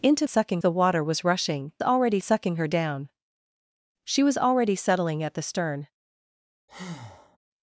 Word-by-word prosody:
Into 295 +3 +4
sucking 215 -7 0
the 180 +1 +2
water 180 -2 +2
was 160 +3 -2
rushing 160 -5 -1
already 245 -5 +2
sucking 205 -4 0
her 165 -1 -1
down. 150 -4 -3 1.0
She 275 - +1
was 280 -1 +3
already 250 -5 +2
settling 175 -5 -1
at 150 -1 -6
the 165 - -6
stern. 150 -3 -5
180 Hz, 135 wpm, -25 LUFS, 160-220 Hz, 1.0 s, Into